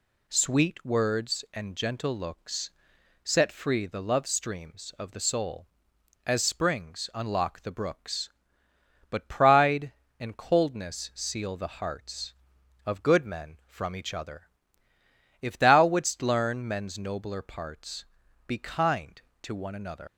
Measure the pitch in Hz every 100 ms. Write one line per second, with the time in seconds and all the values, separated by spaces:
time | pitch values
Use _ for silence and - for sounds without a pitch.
0 | _ _ _ - - 135 165 - 127 117
1 | 110 110 117 - - 110 104 90 113 123
2 | 143 117 85 - - - - _ _ _
3 | _ _ - - 151 - 147 123 98 98
4 | 98 135 135 - 120 92 80 - - -
5 | 101 - - 120 98 - - _ _ _
6 | _ _ - 123 - - 170 135 80 -
7 | - 113 113 101 87 - 107 92 98 -
8 | - - - _ _ _ _ _ _ _
9 | _ 110 _ - 135 139 143 143 143 _
10 | _ _ 113 - - 170 160 117 87 -
11 | - - - 113 101 92 92 - 92 69
12 | - - - _ _ _ _ _ - 98
13 | 131 170 117 85 76 80 _ - 92 92
14 | - 90 80 73 _ _ _ _ _ _
15 | _ _ _ _ 123 - 127 143 170 175
16 | - - 123 120 117 123 120 101 101 95
17 | 98 101 104 98 - - 80 78 - -
18 | - _ _ _ - 120 - - 165 123
19 | 73 - _ _ - 104 95 101 95 80
20 | -